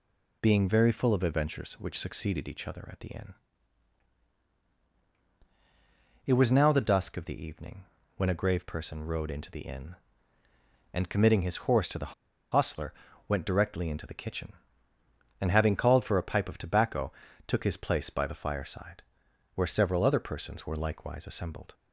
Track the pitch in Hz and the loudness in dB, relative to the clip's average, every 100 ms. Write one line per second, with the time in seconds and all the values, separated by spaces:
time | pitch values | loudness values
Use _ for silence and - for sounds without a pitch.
0 | _ _ _ _ 113 101 98 110 117 113 | _ _ _ _ 4 4 4 4 4 2
1 | 123 101 90 78 76 - - - 92 - | 0 2 0 0 -2 -6 -10 -8 -4 -4
2 | - - 101 82 71 73 85 80 - - | 0 0 0 -2 -4 -8 -10 -10 -12 -14
3 | - - - - _ _ _ _ _ _ | -12 -12 -14 -20 _ _ _ _ _ _
4 | _ _ _ _ _ _ _ _ _ _ | _ _ _ _ _ _ _ _ _ _
5 | _ _ _ _ _ _ _ _ _ _ | _ _ _ _ _ _ _ _ _ _
6 | _ _ - 127 123 131 147 143 110 98 | _ _ 2 4 6 6 6 4 4 4
7 | - - 82 60 80 78 - 95 - _ | 2 -4 -8 -8 -10 -10 -14 -14 -20 _
8 | _ - 95 87 95 90 - 82 - 78 | _ -2 0 2 2 0 -2 -6 -6 -6
9 | 78 82 78 73 - 73 67 67 71 90 | -4 -4 -2 -6 -8 -10 -10 -10 -12 -16
10 | _ _ _ _ _ _ _ _ _ 87 | _ _ _ _ _ _ _ _ _ -4
11 | 92 101 110 107 87 - - 120 90 - | -2 4 4 4 2 -2 2 2 2 -6
12 | - - _ _ _ 135 - - 76 - | -8 -12 _ _ _ 0 0 -4 -10 -12
13 | - - _ 104 82 92 107 - 85 76 | -20 -20 _ -2 2 0 0 -2 -4 -4
14 | - - 113 - - - _ _ _ _ | -8 -10 -8 -10 -12 -18 _ _ _ _
15 | _ _ _ _ 95 104 107 98 123 127 | _ _ _ _ 4 6 6 4 4 4
16 | - 95 - 107 - - 85 104 113 69 | 4 0 0 -4 -4 -10 0 2 2 -2
17 | 67 - - - - 120 104 - - 80 | -6 -10 -20 -20 -4 -2 0 -2 -2 -2
18 | - - 71 - 78 71 71 - - - | -2 -4 -4 -4 -4 -4 -6 -10 -12 -20
19 | _ _ _ _ _ - 87 - 92 90 | _ _ _ _ _ -4 0 2 2 2
20 | 113 147 - 73 - 76 - 80 78 76 | 2 0 -4 -8 -8 -10 -6 -4 -4 -4
21 | 78 78 - - 85 80 - - _ | -10 -10 -8 -6 -6 -10 -16 -20 _